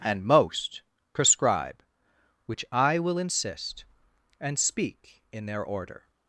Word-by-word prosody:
and 100 -3 -3
most, - - +3 0.3
prescribe; - - +3 0.6
which 110 - -7
I 140 +6 +3
will 175 +1 -2
insist, 180 -1 -4 0.6
and 140 0 -5
speak - - -2
in 110 -1 -12
their 105 0 -6
order. 100 -3 -10
120 Hz, 115 wpm, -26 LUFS, 105-165 Hz, 0.6 s, most